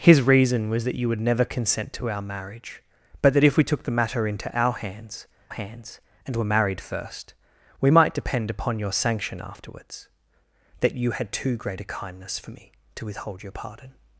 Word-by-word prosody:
His 165 -6 +10
reason 125 -4 +5
was 115 +1 0
that 125 - -2
you 125 -1 -1
would 115 -2 -2
never 120 +2 +2
consent 110 -3 -1
to 120 - -4
our 100 -2 -4
marriage; 100 +3 -10 0.4
but 140 0 +6
that 145 - +5
if 145 -2 +7
we 155 - +6
took 150 0 -2
the 120 -4 -3
matter 120 -1 +1
into 105 -2 -5
our 120 +1 +2
hands 110 -1 -10 0.2
hands, 110 +2 -11 0.2
and 130 -4 -5
were 105 -2 0
married 100 -4 +2
first, - - -9 0.5
we 135 - +5
might 165 0 +7
depend 125 -6 -3
upon 110 +2 -3
your 100 -2 -4
sanction 110 -1 -1
afterwards; - - -14 0.7
that - - +1
you 120 -1 -1
had 110 -1 -5
too 130 -3 -1
great 100 -3 -7
a 100 - -10
kindness 95 0 -7
for - - -14
me - - -19 0.2
to - - -9
withhold 105 -2 -9
your 100 - -11
pardon. 130 +7 -13
115 Hz, 195 wpm, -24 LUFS, 105-125 Hz, 0.7 s, His